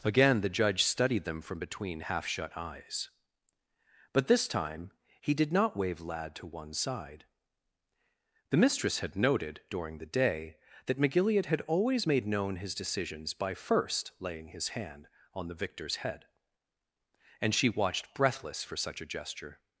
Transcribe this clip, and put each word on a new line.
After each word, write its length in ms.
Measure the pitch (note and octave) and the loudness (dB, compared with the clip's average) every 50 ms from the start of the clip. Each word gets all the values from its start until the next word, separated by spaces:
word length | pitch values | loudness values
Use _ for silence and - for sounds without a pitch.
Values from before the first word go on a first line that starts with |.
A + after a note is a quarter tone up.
| - | 2
Again 380 | G#2+ G2 B2+ C3+ C#3 C3 G#2+ | 6 6 8 8 8 8 6
the 80 | F#2+ G2 | 2 0
judge 340 | F2+ - A2 G#2 F#2+ - - | 2 4 4 4 4 2 0
studied 420 | - - - B2+ B2+ B2 G2+ D#2+ | 0 2 2 2 2 2 0 0
them 160 | E2+ D#2+ D#2+ | -2 -4 -4
from 180 | - - F#2 | -6 -8 -6
between 440 | E2+ E2+ - - - G#2+ F#2 E2 D#2+ | -6 -6 -8 -6 -6 -4 -4 -4 -6
half 240 | D#2+ - F#2+ E2+ - | -4 -2 -2 -2 -2
shut 320 | - - - E2 D#2+ - | -2 -4 -4 -6 -6 -6
eyes. 520 | E2+ E2+ E2 C#2+ - - - - - - - _ _ _ _ _ _ _ _ _ _ _ _ _ _ _ _ _ _ - _ _ | -8 -8 -8 -10 -12 -14 -10 -10 -10 -10 -10 _ _ _ _ _ _ _ _ _ _ _ _ _ _ _ _ _ _ -20 _ _
But 140 | C3+ C3 | 0 4
this 200 | - A#3+ A#3+ - | 6 4 4 4
time 440 | - - - D#2+ D2+ D#2 D#2+ F2 G2 _ _ _ _ _ _ | -2 -2 -2 -2 -2 -6 -8 -10 -12 _ _ _ _ _ _
he 120 | - C#3+ D3 | -2 -2 2
did 180 | C#3 D#3 D3+ | 2 0 2
not 260 | E3 F#3+ G#3+ A3 - | 2 2 2 2 0
wave 240 | G2+ F#2+ F#2 F2 D#2+ | 0 -2 -2 -2 -4
Lad 340 | E2 E2 D#2+ E2 D#2+ D#2+ D#2 | -6 -6 -6 -6 -6 -8 -10
to 100 | - - | -12 -12
one 260 | E2+ E2 D#2+ D#2 D2+ D#2 | -10 -10 -10 -10 -8 -6
side. 520 | - - C#3 C3 A2 D#2 C#2 D2+ D2+ - _ _ _ _ _ _ _ _ _ _ _ _ _ _ _ _ _ _ _ _ _ _ _ _ _ | -4 -4 -4 -4 -6 -8 -12 -14 -18 -20 _ _ _ _ _ _ _ _ _ _ _ _ _ _ _ _ _ _ _ _ _ _ _ _ _
The 60 | - | 4
Mistress 420 | D3+ A3+ C#4 - - - G2 - - | 6 6 6 4 2 0 0 0 0
had 160 | - D#2+ D2 | -4 -4 0
noted, 460 | F#2 A2 C3+ C#3 A2 E2 D2+ D2+ - _ _ | 2 4 4 4 2 0 -4 -8 -12 _ _
during 300 | G#2 F2+ E2 D#2 D#2 D2+ | -4 -4 -4 -4 -8 -10
the 80 | D#2+ | -12
day, 500 | D#2+ - B2+ C3 A2+ E2+ D#2 D#2+ D#2+ - _ _ _ - - _ | -4 0 2 2 2 2 -2 -6 -10 -14 _ _ _ -20 -10 _
that 100 | - B2+ | -4 2
McGilead 500 | C3+ C#3+ C#3 - F3 F#3 A3 G#3+ G3+ F3+ | 2 2 4 4 4 4 4 2 2 2
had 140 | - E3+ - - | 2 0 0 2
always 460 | - D#3+ F3+ G#3+ B3+ C4 A#3+ - | 0 2 2 2 2 0 0 2
made 200 | D#3+ D3 C3 G2+ | 2 2 2 2
known 300 | G#2 G#2 G#2 G2+ G2 G2 | 2 0 0 0 0 -2
his 200 | F2 G2 F#2+ - | -4 -6 -6 -6
decisions 580 | - F#2+ - - G2+ F2 - - D#2 D#2 D2+ - | -6 -6 -4 -2 -2 -4 -4 -6 -8 -8 -10 -4
by 200 | _ G2 F#2+ F#2 | _ -2 -4 -4
first 580 | - - - A#3 G3 - - - - - - _ _ | -6 0 2 2 2 2 0 -4 -6 -6 -8 _ _
laying 280 | F#2 F2+ E2+ D#2+ D#2+ D#2 | -6 -6 -6 -6 -10 -12
his 200 | - - - - | -8 -6 -6 -6
hand 400 | - B2 G#2 D#2 C#2+ D2 D2 - _ _ _ _ _ | -4 -6 -6 -6 -10 -14 -18 -20 _ _ _ _ _
on 140 | F#2+ F2 E2+ | -6 -4 -4
the 60 | E2 | -2
victor's 420 | E2 G2 F2+ _ - D#2+ D2 - | -4 -4 -4 _ -8 -6 -6 -6
head. 300 | - - - D2+ - - _ _ _ _ _ _ _ _ _ _ _ _ _ _ _ _ _ _ _ _ - - _ | -4 -4 -6 -6 -6 -14 _ _ _ _ _ _ _ _ _ _ _ _ _ _ _ _ _ _ _ _ -20 -8 _
And 140 | - A2 G#2 | 0 2 2
she 140 | - - A#2+ | 4 2 2
watched 460 | G2 G#2+ G2+ F#2 F2+ - - - _ | 2 2 0 0 0 -4 -8 -10 _
breathless 480 | - C#3 C3 - - - D#2 D2+ - | 2 2 2 2 0 -10 -10 -8 -8
for 140 | - - D#2+ | -8 -8 -6
such 240 | - - E2 - - | -6 -6 -6 -6 -8
a 60 | D#2+ | -10
gesture. 540 | D2+ - D#2 D2 - - - D#2+ D2 D2 _ _ _ _ _ | -8 -8 -8 -6 -8 -10 -10 -12 -14 -14 _ _ _ _ _